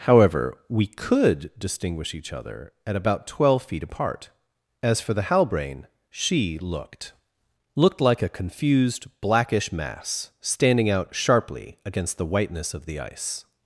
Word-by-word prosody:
However, 100 - +6
we 110 -3 +1
could 110 - +2
distinguish 85 -2 -5
each 80 0 -11
other - - -12
at 105 - -2
about 100 +1 -1
twelve 135 -4 +4
feet 85 - -8
apart. - - -6 0.5
As 115 -2 +2
for 115 0 -2
the 105 -2 -2
Halbrane, 75 - +1 0.2
she 80 -2 0
looked 90 +1 -9 0.6
looked 180 +2 +4
like 120 -2 +4
a - - -4
confused 125 +6 +1 0.2
blackish 110 0 +2
mass 75 -8 -5
standing 125 -5 +3
out 95 -3 -1
sharply - - +1
against 90 0 -3
the 90 - -3
whiteness 90 -2 -2
of - - -11
the 75 -2 -7
ice. 65 - -6
105 Hz, 140 wpm, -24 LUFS, 85-125 Hz, 0.6 s, However